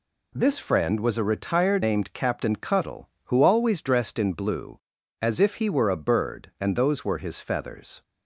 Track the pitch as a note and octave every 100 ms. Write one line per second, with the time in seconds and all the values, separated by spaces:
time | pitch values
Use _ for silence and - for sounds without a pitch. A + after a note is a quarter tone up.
0 | _ _ _ B2 C4 C#4 - G#2+ E2 G#2+
1 | A#2 A2 G#2 G#2+ - E3+ F#3 G3+ A2 G#2+
2 | G2 - B2+ A#2+ G#2+ A2 - G3 G#2 G#1+
3 | - _ _ B2+ D3+ A3+ A#3 F#3+ - B2
4 | A#2 - G2+ F2 G2+ D#2+ G#1 A1+ _ _
5 | _ _ A#2 G#2+ G3+ - G#3+ D3+ G#2+ F2+
6 | D2+ A2+ C#2 A1+ - _ G2 F#2+ C3+ D3
7 | G#2 D#2+ E2 - - F2+ C2 G1+ - -
8 | _ _